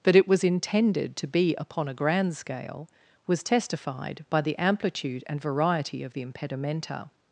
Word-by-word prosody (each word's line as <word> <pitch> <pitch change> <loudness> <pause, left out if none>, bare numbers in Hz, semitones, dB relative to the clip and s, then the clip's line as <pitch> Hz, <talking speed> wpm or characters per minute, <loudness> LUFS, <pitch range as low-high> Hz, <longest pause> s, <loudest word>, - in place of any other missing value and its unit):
That 185 -1 +6
it 190 +1 +10
was 190 -1 +5
intended 200 +4 +2
to 165 - -4
be 170 +2 +3
upon 155 -1 -5
a 135 - -6
grand 165 +6 +1
scale, 145 +3 -9 0.4
was 175 -3 +1
testified 160 - -2
by 155 -1 +3
the 155 0 -2
amplitude 175 -9 0
and 150 -1 -5
variety 150 -1 0
of 130 -1 -10
the 135 - -6
impedimenta. 145 +4 -6
155 Hz, 165 wpm, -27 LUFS, 145-180 Hz, 0.4 s, it